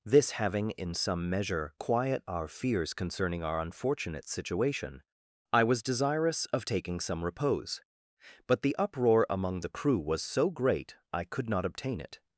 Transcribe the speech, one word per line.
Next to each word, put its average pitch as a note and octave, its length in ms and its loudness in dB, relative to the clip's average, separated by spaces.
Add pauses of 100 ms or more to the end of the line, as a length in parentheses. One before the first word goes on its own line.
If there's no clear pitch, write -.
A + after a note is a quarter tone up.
This C3+ 280 6
having G#2 400 0
in F2 240 -4
some F2 340 0
measure F2+ 480 -2
quiet B2+ 480 0
our E2+ 220 -4
fears G2+ 460 -2
concerning F2 500 -4
our D#2+ 160 -2
unfortunate E2+ 680 -4
situation, F2+ 800 -4 (500)
I A#2 100 6
was A#2 180 4
desirous D3 720 0
of B2+ 140 -2
taking F2+ 340 -2
some E2+ 260 -4
repose, F2 560 -2 (680)
but B2+ 140 2
the C#3 140 2
uproar A2+ 540 4
among F#2 300 0
the E2+ 80 -6
crew B2+ 320 2
was D#2 200 0
so D#3 300 0
great A#2 460 0 (160)
I F2 100 -2
could A2+ 260 -6
not F#2+ 160 0
obtain F#2+ 360 -4
it. - 180 -14 (200)